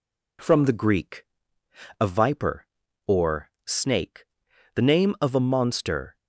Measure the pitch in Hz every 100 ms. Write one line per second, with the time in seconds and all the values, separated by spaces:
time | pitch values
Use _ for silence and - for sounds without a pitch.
0 | _ _ _ _ - 156 135 110 107 95
1 | - - _ _ _ _ _ - - -
2 | 104 90 117 147 87 71 _ _ _ _
3 | - 95 82 76 - _ - - 135 110
4 | - _ _ _ _ _ _ - 127 160
5 | 196 - 143 131 127 131 123 - - 76
6 | 65 _